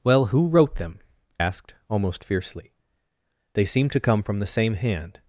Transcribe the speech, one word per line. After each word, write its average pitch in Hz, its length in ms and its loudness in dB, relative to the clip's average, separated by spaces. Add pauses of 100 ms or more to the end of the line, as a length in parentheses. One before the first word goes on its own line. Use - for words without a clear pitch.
"Well, 127 240 4
who 135 200 2
wrote 160 280 4
them?" 82 240 -8 (380)
asked - 380 -4 (140)
almost 101 340 -2
fiercely. - 500 -6 (800)
"They 104 100 2
seem 135 260 0
to 143 100 -2
come 110 220 2
from 101 160 -4
the 101 80 -4
same 110 280 -2
hand." 90 540 -6